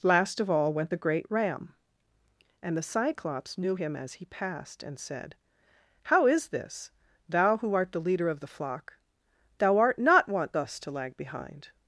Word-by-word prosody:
Last 185 +2 +4
of 215 -3 -1
all 155 -2 +3
went 155 +2 -3
the 180 - -2
great 160 -1 -1
ram. 215 -5 -2 0.9
And 170 -2 -3
the 165 - -3
Cyclops 185 - -3
knew 190 +1 -1
him 160 -6 -4
as 130 -2 -10
he 180 - -16
passed 185 +1 -8
and 140 -2 -12
said: - - -10 0.7
"How 365 - +6
is 310 +6 +4
this, - - -8 0.4
thou, 195 +5 +5
who 225 -2 -4
art 185 -1 +1
the 170 -2 -4
leader 180 -1 +1
of 155 -3 -3
the 140 0 -14
flock? 135 -4 -9 0.6
Thou 200 0 +5
art 245 +3 +5
not 330 +7 +7
wont 195 -2 -3
thus 155 -3 -4
to 145 - -10
lag 130 -2 -7
behind. - - -12
180 Hz, 180 wpm, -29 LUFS, 155-205 Hz, 0.9 s, not